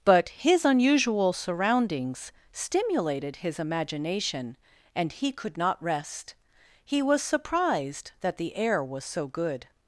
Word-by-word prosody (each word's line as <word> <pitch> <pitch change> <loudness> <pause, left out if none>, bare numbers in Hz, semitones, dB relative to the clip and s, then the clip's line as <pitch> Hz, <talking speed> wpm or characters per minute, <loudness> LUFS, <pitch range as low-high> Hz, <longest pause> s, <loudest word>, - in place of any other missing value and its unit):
But 180 -3 +7
his 335 +6 +4
unusual 255 -8 +5
surroundings 180 - 0 0.2
stimulated 155 - -1
his 170 -3 -5
imagination, 155 - -3 0.4
and 170 -3 -1
he 280 0 -2
could 215 -8 -9
not 180 -1 0
rest. 155 -3 -5 0.5
He 285 0 0
was 285 +1 +3
surprised 305 - -1
that 180 -2 -2
the 165 0 -6
air 210 -4 +1
was 135 0 -8
so 165 -5 -4
good. 155 -2 -5
180 Hz, 130 wpm, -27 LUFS, -, 0.5 s, But